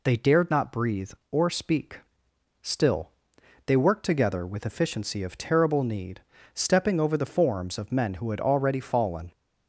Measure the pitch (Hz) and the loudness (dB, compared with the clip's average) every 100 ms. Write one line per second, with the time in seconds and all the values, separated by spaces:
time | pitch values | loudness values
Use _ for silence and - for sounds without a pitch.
0 | - 117 139 160 175 151 - 117 117 101 | 2 2 4 4 4 0 0 -2 -2 -2
1 | 95 - _ 147 170 - - 160 - - | -6 -14 _ 0 0 -2 -2 -2 -2 -20
2 | _ _ _ _ _ _ - - 147 82 | _ _ _ _ _ _ -12 2 2 2
3 | 78 _ _ _ _ _ - 135 147 214 | -6 _ _ _ _ _ 2 4 4 2
4 | - 151 107 92 90 101 110 - 165 - | -2 0 0 0 -6 -6 -8 -4 -4 -4
5 | 101 104 92 - - 165 160 147 123 104 | -6 -6 -8 -8 0 2 4 2 -2 -4
6 | 92 92 _ _ - - - 190 185 175 | -8 -14 _ _ -18 -10 2 2 2 0
7 | 156 156 - - 151 98 90 - 104 131 | 0 0 -2 0 0 0 -6 -8 -4 -2
8 | 113 92 113 104 - 139 135 135 - 123 | -2 -4 -6 -2 0 0 0 -2 -2 0
9 | 104 82 87 _ _ _ | 0 -4 -10 _ _ _